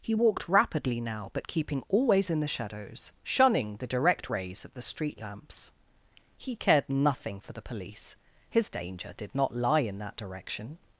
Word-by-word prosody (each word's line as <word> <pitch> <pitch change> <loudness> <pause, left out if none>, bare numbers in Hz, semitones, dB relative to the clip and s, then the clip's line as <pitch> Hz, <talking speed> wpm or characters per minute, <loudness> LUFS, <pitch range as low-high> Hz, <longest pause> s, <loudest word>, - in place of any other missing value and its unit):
He 225 - -1
walked 220 -5 +2
rapidly 145 -10 +2
now, 110 -4 -6
but - - -6
keeping 150 -5 -3
always 200 -4 +4
in 160 - 0
the 150 - -1
shadows, 105 - -3
shunning 180 - +3
the 125 - -7
direct 130 +9 +1
rays 95 -1 0
of - - -17
the 125 - -9
street 150 -3 +2
lamps. 105 +6 +1 0.6
He 255 - -7
cared 145 -10 +3
nothing 135 -7 0
for - - -15
the - - -11
police; - - 0 0.3
his 230 -2 +4
danger 90 +1 -8
did 105 -2 -8
not 135 -3 0
lie 120 +6 +3
in 105 -7 -4
that 105 -1 -9
direction. 105 - -8
130 Hz, 175 wpm, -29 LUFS, 105-160 Hz, 0.6 s, always